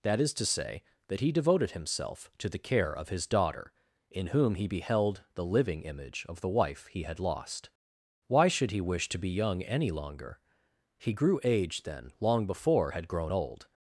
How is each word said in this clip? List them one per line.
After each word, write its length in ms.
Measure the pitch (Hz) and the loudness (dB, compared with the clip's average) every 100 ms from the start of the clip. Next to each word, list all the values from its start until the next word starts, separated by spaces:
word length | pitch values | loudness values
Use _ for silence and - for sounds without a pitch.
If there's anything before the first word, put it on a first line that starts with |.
That 160 | 104 107 | 2 2
is 120 | 147 | 0
to 100 | - | 0
say, 380 | 107 - 71 55 _ _ - | -2 -2 -4 -8 _ _ -8
that 120 | 95 | -2
he 120 | 139 | 2
devoted 400 | 160 151 185 113 | 2 4 4 2
himself 600 | - 78 - 65 - - - | -2 -6 -4 -6 -10 -16 -8
to 120 | - | -6
the 80 | - | -6
care 360 | - 127 85 | 2 2 2
of 160 | 76 82 | -2 -6
his 180 | 92 - | -6 2
daughter, 440 | 107 85 - - _ _ _ _ | 2 2 0 -14 _ _ _ _
in 180 | - 92 | -6 0
whom 280 | 143 127 | 4 4
he 120 | 95 101 | 2 -2
beheld 560 | 92 - 110 104 98 _ | -4 0 2 2 0 _
the 100 | - | -6
living 380 | 87 110 120 78 | 0 2 2 -2
image 440 | 76 71 67 - - | -6 -10 -10 -12 -12
of 120 | 87 | -6
the 80 | 92 | -2
wife 380 | 110 78 - - | 2 0 -2 -8
he 160 | 92 | -8
had 160 | 80 82 | -6 -2
lost. 500 | 90 69 - - - _ _ _ _ _ _ | -2 -2 -6 -12 -14 _ _ _ _ _ _
Why 200 | 131 180 | 4 4
should 240 | - 120 | 4 0
he 100 | 101 | 0
wish 280 | 90 87 - | 0 -2 -2
to 80 | 87 | -4
be 120 | 95 | -2
young 340 | 90 107 92 | 0 0 -2
any 280 | - 127 135 | -2 -2 0
longer? 480 | 78 73 71 64 - _ _ _ _ _ _ | -2 -6 -10 -14 -14 _ _ _ _ _ _
He 160 | - | -4
grew 260 | 107 151 185 | 2 2 4
aged 420 | 123 113 85 - | 2 2 2 -4
then 260 | - 71 60 _ | -8 -10 -12 _
long 260 | 110 117 | 2 2
before 460 | 98 98 160 147 73 | 0 0 4 4 2
had 180 | 85 82 | -4 -4
grown 260 | 87 82 | -2 0
old. 360 | 95 67 55 - _ | 0 -2 -8 -18 _